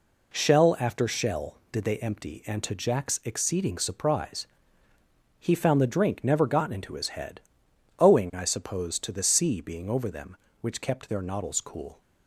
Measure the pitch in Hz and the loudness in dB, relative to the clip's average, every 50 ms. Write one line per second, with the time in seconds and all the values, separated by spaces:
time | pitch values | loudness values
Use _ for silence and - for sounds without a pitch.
0 | _ _ _ _ _ _ - - - - 147 147 165 170 - - 123 117 - - | _ _ _ _ _ _ -8 -2 4 6 8 8 8 6 6 2 -2 -2 0 0
1 | 123 110 - - - 113 87 76 73 - - _ _ _ - 113 107 113 107 - | -2 -2 0 -2 -2 -2 -2 -4 -6 -8 -12 _ _ _ -6 -2 -2 -2 -2 -2
2 | 117 113 107 - - 76 - - - - 107 104 - - 104 95 - 120 120 135 | -2 -4 -4 -4 -8 -10 -10 -10 -8 -6 -6 -6 -4 -6 -8 -4 -2 -2 -2 -2
3 | 139 - - - _ 120 - - - - 165 180 190 123 90 85 - - - - | -2 -4 -6 -4 _ -8 -6 -4 -4 -2 -2 0 -2 -2 -4 -4 -6 -6 -6 -2
4 | - 151 151 101 71 - - - - _ _ _ _ _ _ _ _ _ _ _ | 0 0 0 0 -2 -8 -10 -12 -12 _ _ _ _ _ _ _ _ _ _ _
5 | _ _ _ _ _ _ _ _ - - 175 - - 170 147 139 135 120 - 170 | _ _ _ _ _ _ _ _ 0 0 0 4 4 4 4 4 4 2 2 0
6 | 208 170 113 - - 123 151 151 156 113 139 151 - - - 98 90 - - 71 | 0 0 0 -2 0 0 2 2 2 2 2 0 0 -2 -6 -8 -8 -10 -8 -8
7 | - - - - 69 - - - _ _ _ _ _ _ _ _ _ _ _ - | -8 -8 -8 -8 -10 -12 -12 -18 _ _ _ _ _ _ _ _ _ _ _ 8
8 | 160 196 196 123 92 87 - 90 90 - - 107 - - 104 92 87 85 - - | 8 8 8 8 4 -2 -6 -4 -4 -2 -4 -4 -6 -6 -6 -6 -4 -4 -4 -6
9 | - - 95 98 95 - - - 175 170 117 85 - - 85 82 87 98 117 131 | -6 -6 -6 -2 0 2 2 2 2 2 0 -2 -4 -8 -10 -8 -6 -4 -4 -2
10 | 123 104 78 73 71 78 92 _ _ _ _ _ - 117 - - - - 127 127 | -2 -4 -8 -8 -12 -14 -18 _ _ _ _ _ -8 -6 -6 -4 -4 -4 -4 -4
11 | - - 110 98 92 90 95 104 95 76 71 - - - - 80 69 71 - _ | -4 -6 -4 -4 -4 -4 -4 -4 -6 -4 -4 -6 -6 -6 -12 -10 -10 -12 -14 _
12 | _ _ _ _ _ | _ _ _ _ _